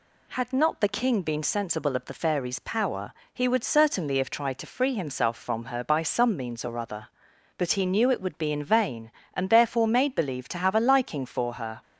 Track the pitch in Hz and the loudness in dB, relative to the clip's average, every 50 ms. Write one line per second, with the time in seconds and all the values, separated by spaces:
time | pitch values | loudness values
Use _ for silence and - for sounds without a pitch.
0 | _ _ _ _ _ _ - - 247 - - 262 302 - - _ - 196 - - | _ _ _ _ _ _ -4 -4 -4 -2 2 2 2 2 2 _ 0 0 0 0
1 | 240 262 247 202 165 156 151 151 151 - - 208 202 170 - 156 139 147 131 127 | 0 2 2 2 0 0 -2 0 -2 0 0 -2 -2 0 -4 0 0 0 0 0
2 | _ - 135 - - 160 156 143 127 123 127 - _ - - 226 208 151 107 98 | _ -4 -8 -2 0 0 0 2 -2 -4 -6 -6 _ -6 -2 -2 -2 0 -2 -4
3 | 101 - - _ _ _ _ - 247 254 240 254 - - - 294 311 294 - - | -6 -8 -10 _ _ _ _ -2 0 0 0 0 0 2 4 4 4 4 2 -2
4 | 165 143 139 135 131 - - - 143 139 131 - - - - - 247 277 262 220 | -2 0 0 0 0 -2 -4 -4 -4 -4 -4 -6 -10 -14 -2 -2 0 0 0 -2
5 | 175 147 - - 127 117 117 - - - 117 113 113 120 120 120 120 - 151 160 | -4 -4 0 0 0 0 0 -2 -4 -4 -4 -2 -2 -6 -6 -6 0 0 0 0
6 | 160 - - - 240 240 196 143 127 123 120 - - 120 117 120 117 - 107 107 | 2 0 2 4 4 2 2 0 -2 -6 -6 -6 -6 -4 -4 -4 -6 -6 -8 -10
7 | 113 - _ _ _ _ _ _ _ _ _ - 180 - - 196 185 185 185 202 | -10 -14 _ _ _ _ _ _ _ _ _ -4 -2 -2 0 0 0 2 2 2
8 | 233 262 254 - 185 185 - _ 160 151 151 147 147 147 214 226 214 156 120 113 | 2 2 2 0 -2 -6 -4 _ -2 -2 -2 -2 2 2 2 2 2 0 -4 -8
9 | 113 117 _ - - _ _ 180 185 190 220 233 233 - - 240 226 220 220 156 | -10 -14 _ -20 -20 _ _ -4 2 6 6 6 6 4 2 0 2 2 2 2
10 | 165 156 - - 151 135 131 127 127 - - 143 180 190 190 226 233 254 269 269 | 2 2 0 -2 -2 0 -2 -6 -6 -8 -6 -2 0 2 2 2 2 4 2 2
11 | 262 - - 143 131 - - 131 120 120 117 117 117 110 110 113 _ _ _ | 2 0 -4 -6 -6 -4 -2 -2 -2 -2 -4 -6 -8 -8 -8 -10 _ _ _